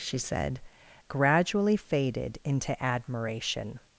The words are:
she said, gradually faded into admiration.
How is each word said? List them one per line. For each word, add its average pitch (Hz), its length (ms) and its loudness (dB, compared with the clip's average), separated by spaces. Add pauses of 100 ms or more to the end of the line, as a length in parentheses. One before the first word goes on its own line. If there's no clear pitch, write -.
she - 160 -6
said, 85 420 -2 (480)
gradually 180 680 4
faded 131 680 -2
into - 380 0
admiration. 117 960 -4 (200)